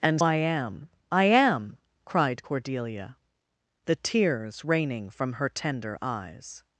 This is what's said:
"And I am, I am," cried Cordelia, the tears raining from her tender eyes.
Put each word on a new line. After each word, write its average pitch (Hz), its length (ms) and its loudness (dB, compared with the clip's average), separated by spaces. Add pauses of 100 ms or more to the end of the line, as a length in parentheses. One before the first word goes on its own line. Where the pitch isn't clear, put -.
"And 156 160 2
I 165 160 4
am, 156 540 -4 (220)
I 190 140 4
am," 208 540 4 (260)
cried 139 380 0
Cordelia, 120 760 -6 (680)
the 165 120 2
tears 131 680 0
raining 143 460 0
from 131 240 -2
her 131 140 -2
tender 120 540 -4
eyes. 104 640 -8 (160)